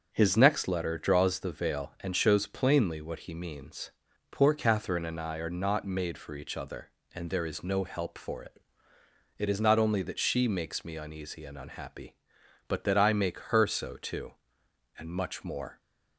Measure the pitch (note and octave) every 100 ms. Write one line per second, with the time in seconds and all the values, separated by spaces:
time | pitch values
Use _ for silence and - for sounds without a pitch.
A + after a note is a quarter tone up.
0 | _ - G2+ G#2 C3+ - - F2 D#2+ E2
1 | - F#2 F#2+ - F#2 E2+ E2+ D2 C#2+ _
2 | G2 F#2 A2 G#2 - - C3 D3 G2 D#2
3 | D#2 E2 - E2+ F2 D2 - - - _
4 | _ _ _ - C#3 D3+ A#2 G#2+ - F2
5 | E2 E2 E2 D#2+ E2+ F2 G2 G#2 G2 F#2
6 | F2+ E2 - D2 D2 - C#2+ C2 - _
7 | _ E2 E2+ F2+ E2 D#2 F2+ F#2+ F#2 -
8 | E2+ - - C2 A#1 _ _ _ _ _
9 | _ _ _ _ G2+ G2 A2 A2 A2 G#2
10 | E2+ E2+ - B2 B2 F#2+ D#2+ - E2+ D#2+
11 | D2+ D#2 D2 - D2 C#2+ C2+ - C#2+ -
12 | C2 _ _ _ _ _ _ F#2+ - G2
13 | G#2 G#2+ F#2+ - - A2+ G#2 - C2+ C2+
14 | - D#2 B1 _ _ _ _ _ _ -
15 | E2 F2+ F2+ - F2+ D2 B1+ - _ _
16 | _